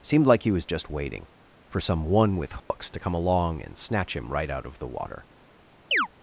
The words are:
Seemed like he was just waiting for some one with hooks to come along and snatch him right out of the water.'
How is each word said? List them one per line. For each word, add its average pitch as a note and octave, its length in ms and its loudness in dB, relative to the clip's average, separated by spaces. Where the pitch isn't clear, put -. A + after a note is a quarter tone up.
Seemed D3+ 240 4
like B2 180 6
he A2+ 80 4
was F2+ 140 2
just - 240 -4
waiting C#2+ 380 -6
for G2+ 100 -2
some F2 240 0
one G2 320 4
with D#2 180 -4
hooks - 380 -6
to - 80 -10
come F2+ 160 -4
along E2+ 480 2
and - 160 -14
snatch - 380 -4
him A#1+ 160 -8
right D2 180 -2
out C2+ 160 -6
of B1+ 140 -14
the - 80 -8
water.' G1+ 400 -10